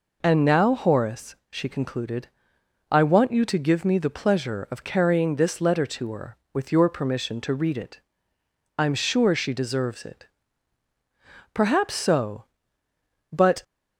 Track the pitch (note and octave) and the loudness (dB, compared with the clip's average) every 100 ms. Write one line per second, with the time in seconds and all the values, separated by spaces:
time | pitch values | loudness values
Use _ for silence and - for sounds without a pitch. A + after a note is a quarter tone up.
0 | _ _ E3+ D#3+ D3 D3+ G#3+ B3+ F3+ C#3 | _ _ 2 4 4 4 4 2 2 2
1 | A2 A#2 - - _ - C3 - B2+ B2 | 0 -6 -16 -20 _ -10 -8 -6 -6 -6
2 | A#2+ A#2+ - _ _ _ _ _ _ D3+ | -6 -8 -10 _ _ _ _ _ _ 2
3 | D#3 F3+ B3 A#3 A3+ F3+ C#3+ E3+ F#3+ F#3 | 4 4 4 0 0 -2 0 0 2 0
4 | D#3 - G#3 G3 B2+ G#2 G2+ B2+ - F#3+ | -2 -2 0 0 -2 -8 -8 -12 -4 0
5 | F3 E3+ E3 C#3+ E3+ - E3+ E3+ C#3+ - | 2 2 0 0 -2 0 0 0 -2 -4
6 | A#2 G#2+ A#2 - _ C3+ - D#3+ E3+ - | -8 -8 -14 -18 _ -8 0 2 2 0
7 | C3+ B2+ - A2+ B2+ C3+ D#3+ C3 - - | -4 -4 -4 -8 -6 -2 -2 -4 -10 -18
8 | _ _ _ _ _ _ _ - D3+ C#3+ | _ _ _ _ _ _ _ -2 -2 0
9 | - B3 A3+ E3 - B2+ B2 C3 B2 A#2 | -2 0 2 0 -4 -6 -4 -4 -4 -8
10 | - - - _ _ _ _ _ _ _ | -18 -20 -20 _ _ _ _ _ _ _
11 | _ _ _ - _ - G#3+ D#4+ G4+ - | _ _ _ -20 _ -2 0 2 -2 -4
12 | - D3+ G#2+ G#2+ _ _ _ _ _ _ | 0 0 0 -10 _ _ _ _ _ _
13 | _ _ _ D#3 F#3 F3+ _ _ _ | _ _ _ 2 2 2 _ _ _